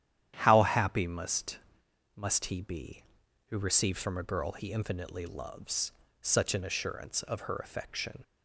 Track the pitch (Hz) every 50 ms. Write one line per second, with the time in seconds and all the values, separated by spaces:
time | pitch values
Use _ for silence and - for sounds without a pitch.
0 | _ _ _ _ _ _ - - - 117 110 110 101 - - 120 101 92 - 110
1 | 90 85 85 85 82 - - - - - - - - - - _ _ _ _ _
2 | _ _ _ - 101 98 - - - - 98 90 95 - 90 78 64 - - -
3 | - - - - _ _ _ _ _ _ 113 104 95 92 - - - 98 90 -
4 | - 104 90 87 87 - 95 85 73 92 - - 107 95 95 113 101 - 98 87
5 | 87 - - 92 87 87 - 71 58 - - - - - - - - - - -
6 | - _ _ _ - - - 117 - - - 101 92 90 - - - 98 - -
7 | - - - - - - 117 110 - - 104 - - - - - - - - -
8 | - - - 127 - _ _ _